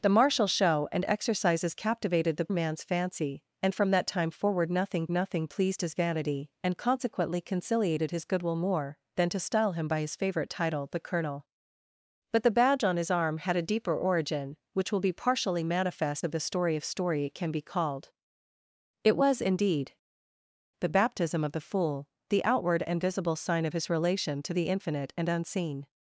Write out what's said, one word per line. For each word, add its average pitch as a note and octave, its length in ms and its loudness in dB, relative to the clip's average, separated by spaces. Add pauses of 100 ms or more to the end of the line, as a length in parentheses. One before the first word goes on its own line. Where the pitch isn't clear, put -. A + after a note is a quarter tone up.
The G3+ 80 4
martial A3+ 380 4
show D#3+ 440 2
and F3+ 140 0
exercises F3+ 680 0
captivated E3+ 640 0
the F3+ 160 -2
man's E3 320 -2
fancy; F3 640 -4 (180)
and F#3+ 100 2
from F#3+ 200 2
that F#3 160 2
time E3+ 240 0
forward F3+ 400 0
nothing F3 400 0
nothing E3+ 340 0
pleased F#3+ 360 0
his E3+ 120 -4
vanity, D3+ 560 -2 (140)
and F3+ 120 0
consequently G3+ 640 0
conciliated F3 720 0
his E3+ 140 -4
goodwill F3 320 0
more, E3 420 -2 (160)
than F3 160 2
to G3 80 -4
style G#3+ 360 0
him D#3+ 120 -2
by D#3 140 0
his D3+ 160 -4
favourite F#3 340 -2
title D#3+ 400 -2
the F3 80 -4
Colonel. D#3 480 -4 (840)
But A3+ 100 2
the A#3+ 80 6
badge B3 320 4
on F#3 140 4
his E3+ 160 0
arm D#3+ 260 2
had F3+ 180 -2
a E3 120 -2
deeper G3+ 280 0
origin, D3+ 600 -2 (180)
which F#3+ 160 -2
will G3+ 100 0
be F#3 120 2
partially G3 500 0
manifest E3 640 -2
of D3+ 80 -2
the D#3+ 80 -2
story F3 340 0
if D3+ 80 -4
story D#3+ 420 -2
it C#3 100 -6
can D#3+ 180 -4
be D3+ 80 -2
called. D3+ 500 -4 (960)
It G#3+ 100 6
was, C4+ 260 2
indeed, F#3 520 2 (880)
the E3 140 -2
baptism F3 500 2
of D3 80 -4
the D#3 120 -6
fool, D3+ 440 -2 (200)
the - 160 0
outward F3+ 420 0
and E3+ 140 -2
visible E3+ 360 -2
sign E3 280 -2
of D#3 80 -2
his D#3+ 180 -4
relation E3+ 540 -2
to E3+ 120 -8
the E3+ 140 0
infinite D3+ 480 -4
and E3 120 -2
unseen. E3+ 580 -4 (220)